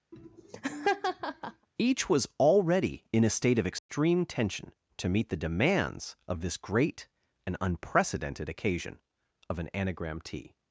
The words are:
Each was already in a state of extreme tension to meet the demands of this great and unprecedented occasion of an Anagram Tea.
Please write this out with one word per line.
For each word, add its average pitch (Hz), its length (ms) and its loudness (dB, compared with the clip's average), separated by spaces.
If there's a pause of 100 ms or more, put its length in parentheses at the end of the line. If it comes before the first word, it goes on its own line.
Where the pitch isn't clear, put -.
(1800)
Each 254 300 2
was 147 180 4 (120)
already 165 640 4 (100)
in 113 100 6
a 113 60 6
state 123 300 2
of 90 80 0
extreme 170 580 0
tension - 480 -4 (240)
to 95 120 -2
meet 98 200 2
the 82 160 -2
demands 87 680 0 (120)
of 85 140 -4
this 87 160 -4
great - 500 -2 (380)
and 90 160 -2
unprecedented 80 880 -2
occasion - 500 -4 (480)
of 85 120 -4
an 82 160 -4
Anagram 87 460 -4
Tea. - 340 -12 (160)